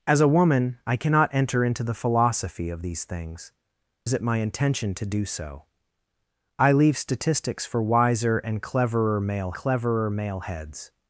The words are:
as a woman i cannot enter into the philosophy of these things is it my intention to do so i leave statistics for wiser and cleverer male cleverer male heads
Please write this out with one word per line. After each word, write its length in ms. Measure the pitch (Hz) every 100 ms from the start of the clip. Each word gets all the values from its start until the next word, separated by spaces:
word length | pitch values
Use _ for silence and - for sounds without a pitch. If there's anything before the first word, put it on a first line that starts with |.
| -
as 120 | 147
a 80 | 147
woman 520 | 160 180 131 123 123
i 120 | - 123
cannot 320 | 156 156 156
enter 300 | 135 135 123
into 200 | 123 117
the 100 | 117
philosophy 760 | 110 120 117 120 113 92 - 85
of 140 | 85
these 240 | 87 85
things 460 | - 87 82 82 - _ _ _ _ _
is 100 | -
it 80 | 127
my 160 | 117 113
intention 560 | 110 - 139 135 104
to 100 | 92
do 200 | 104 104
so 400 | 101 - 76 71 _ _ _ _ _ _ _ _ _ -
i 140 | 135
leave 240 | 139 151 139
statistics 680 | - 123 - 156 - -
for 160 | - 120
wiser 560 | 107 117 120 117 117 113
and 240 | 113 107
cleverer 600 | - 131 123 113 110 104
male 300 | 101 101 92
cleverer 580 | 90 135 127 117 113 107
male 300 | 104 104 95
heads 520 | - 82 76 71 - _